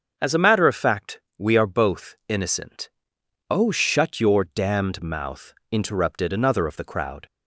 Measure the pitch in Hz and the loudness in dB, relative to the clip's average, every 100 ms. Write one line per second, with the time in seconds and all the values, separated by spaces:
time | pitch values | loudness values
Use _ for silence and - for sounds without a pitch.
0 | _ _ 143 156 196 214 160 - 131 101 | _ _ -2 2 4 4 4 2 0 0
1 | - - _ - 104 110 110 90 107 85 | -6 -20 _ -6 2 2 2 2 2 0
2 | - - - 104 90 - - - - _ | -10 -20 -6 -4 -2 -6 -8 -16 -18 _
3 | _ _ _ _ _ 165 226 - - - | _ _ _ _ _ 0 0 0 0 0
4 | 165 - 110 101 92 - 98 104 98 92 | -2 0 2 2 0 -2 -2 0 -2 -4
5 | 82 78 69 65 - _ _ 110 101 101 | -8 -6 -8 -10 -18 _ _ -4 -2 0
6 | 85 - 87 98 135 110 80 - 80 - | -2 -2 -4 0 0 0 -2 -6 -10 -8
7 | 69 73 - _ | -8 -12 -20 _